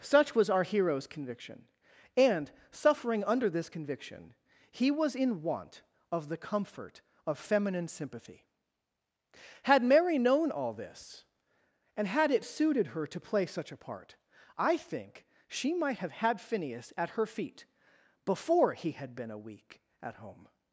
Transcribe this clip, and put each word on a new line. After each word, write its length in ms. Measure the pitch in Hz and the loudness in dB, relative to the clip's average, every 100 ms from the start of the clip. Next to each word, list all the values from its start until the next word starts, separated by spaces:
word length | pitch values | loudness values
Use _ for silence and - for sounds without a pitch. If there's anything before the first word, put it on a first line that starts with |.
Such 320 | - 285 285 | 6 6 6
was 160 | 233 196 | 2 4
our 140 | 190 | 2
hero's 420 | 170 208 180 139 | 2 2 2 0
conviction; 640 | - 156 131 117 - - - _ _ - - - | -4 -10 -10 -10 -14 -18 -20 _ _ -20 -4 4
and, 340 | 262 175 143 - _ | 4 4 -2 -12 _
suffering 520 | - 302 294 240 220 | 2 4 4 0 -2
under 260 | 202 247 208 | 2 2 2
this 180 | 165 160 | 0 -4
conviction, 680 | 170 147 131 - 87 82 - _ _ _ | -10 -8 -8 -10 -16 -18 -20 _ _ _
he 200 | - 254 | -2 0
was 220 | 294 311 | 2 0
in 300 | 254 262 185 | 0 -2 0
want 380 | 160 117 85 - _ _ _ | -2 -4 -6 -20 _ _ _
of 200 | 170 147 | -6 -4
the 80 | 160 | -8
comfort 640 | - 208 202 - 95 - _ _ - | -4 -4 -4 -10 -14 -16 _ _ -6
of 100 | 143 | -6
feminine 520 | - 208 202 185 170 | 0 0 2 -2 -6
sympathy. 580 | - 143 156 - 78 _ _ _ _ _ _ _ _ _ - - - | -8 -10 -10 -16 -20 _ _ _ _ _ _ _ _ _ -20 -20 -8
Had 200 | - 277 | 4 6
Mary 340 | 240 294 349 302 | 8 6 6 2
known 340 | 240 277 320 | 4 4 2
all 220 | 147 123 | -2 -4
this, 520 | 110 90 - - - _ _ _ _ _ _ _ - | -6 -12 -14 -20 -20 _ _ _ _ _ _ _ -4
and 100 | 202 | -2
had 240 | 254 302 | 2 2
it 140 | 240 | 2
suited 420 | - - 311 269 156 | -2 0 2 2 0
her 180 | 160 | -4
to 140 | 147 180 | -6 -8
play 260 | - 208 | -2 -2
such 280 | 185 - 143 | 0 -6 -10
a 40 | 143 | -14
part, 380 | - 101 87 - _ - - - | -12 -12 -14 -20 _ -20 -16 -2
I 200 | 220 339 | 0 0
think 480 | - 139 98 - _ _ _ | -4 -10 -10 -20 _ _ _
she 240 | - 262 | -4 -2
might 240 | 349 294 220 | 0 -2 -4
have 160 | 175 | -8
had 260 | - 226 226 | -2 -2 -2
Phineas 540 | - 214 147 117 - - | -4 -4 -4 -8 -10 -6
at 180 | 170 | -4
her 100 | - | -2
feet 400 | 214 - 160 - - _ _ _ _ _ | -2 -4 -8 -10 -20 _ _ _ _ _
before 520 | - 185 - 349 226 | -2 -2 4 4 4
he 180 | 123 170 | 2 -6
had 240 | 135 135 120 | -6 -12 -10
been 140 | 113 | -10
a 140 | 107 | -10
week 360 | 107 101 _ - _ _ | -12 -16 _ -20 _ _
at 140 | - | -14
home. 320 | 107 110 87 98 _ _ | -12 -18 -18 -20 _ _